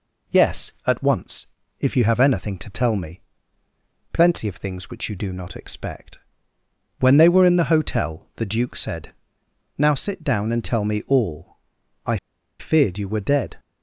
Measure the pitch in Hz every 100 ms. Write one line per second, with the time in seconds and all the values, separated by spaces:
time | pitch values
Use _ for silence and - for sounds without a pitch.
0 | _ _ _ 185 120 - - _ - 123
1 | 139 104 - - - _ _ _ 139 131
2 | 113 110 139 107 107 95 98 - 123 104
3 | 82 87 _ _ _ _ _ _ _ _
4 | _ - 175 170 107 - 98 92 - -
5 | - 95 98 92 87 - - - 95 -
6 | - - _ _ _ _ _ _ _ _
7 | 131 143 170 180 180 180 139 160 151 123
8 | 78 80 _ - 107 110 123 - - 85
9 | - _ _ _ _ _ _ - 147 143
10 | - - - 110 110 117 - 117 104 107
11 | - 135 98 76 - _ _ _ _ _
12 | - 113 _ _ _ _ - 156 110 92
13 | 98 107 98 143 92 - _ _